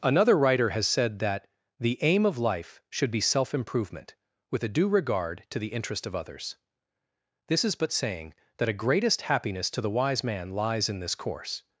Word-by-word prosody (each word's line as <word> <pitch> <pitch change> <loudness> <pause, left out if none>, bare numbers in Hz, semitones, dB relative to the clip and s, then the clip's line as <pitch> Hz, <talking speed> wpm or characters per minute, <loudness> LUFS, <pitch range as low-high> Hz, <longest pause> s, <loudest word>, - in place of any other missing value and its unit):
Another 180 - +6
writer 130 -5 +5
has 105 -1 +1
said 115 -4 +1
that 100 -2 -2 0.3
"the 120 +1 0
aim 185 +8 +5
of 205 - +2
life 110 -8 -3
should 135 - -1
be 110 -2 -1
self 135 +4 +3
improvement, 120 -7 -4 0.3
with - - -3
a 115 - -1
due 165 - +2
regard 95 - 0
to - - -3
the 110 0 -6
interest 115 -2 -4
of - - -7
others." - - -7 0.9
This 160 +1 +3
is 215 -6 +1
but 160 - -2
saying 85 - -2 0.2
that 120 - 0
a - - +1
greatest 135 - +2
happiness 100 - 0
to 130 - -3
the 110 - -1
wise 125 +3 +1
man 95 -7 -4
lies 110 +2 0
in 100 -3 -5
this 90 -1 -2
course. - - -6
115 Hz, 195 wpm, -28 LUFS, 105-140 Hz, 0.9 s, Another